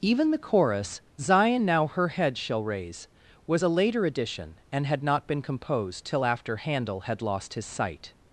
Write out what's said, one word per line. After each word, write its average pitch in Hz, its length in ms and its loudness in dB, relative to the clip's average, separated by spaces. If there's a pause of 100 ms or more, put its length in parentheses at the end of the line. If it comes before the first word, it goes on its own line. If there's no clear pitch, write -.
Even 254 280 2
the 311 80 0
chorus 113 600 2 (180)
"Zion 208 440 4
now 165 240 4
her 180 200 0
head 151 300 0
shall 110 260 -2
raise", 95 440 -6 (380)
was 165 180 2
a 180 80 2
later 202 360 2
addition 107 560 -4 (100)
and 139 160 -2
had 139 160 0
not 143 240 2
been 147 160 -2
composed 123 640 -4
till 135 200 0
after 120 320 0
Handel 113 440 -2
had 113 200 -4
lost 101 340 -4
his 113 120 -6
sight. - 480 -6 (180)